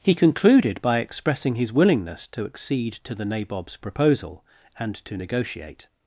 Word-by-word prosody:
He 190 - +5
concluded 205 - +5
by 120 -1 +2
expressing 135 +2 -2
his 120 -1 -2
willingness 120 - +2
to - - -7
accede 120 -5 -4
to 120 - -8
the 105 -1 -7
nabob's 100 -4 -6
proposal, 145 +7 -1 0.3
and 110 -3 -6
to 100 -1 -11
negotiate. 90 - -6
120 Hz, 150 wpm, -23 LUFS, 105-145 Hz, 0.3 s, He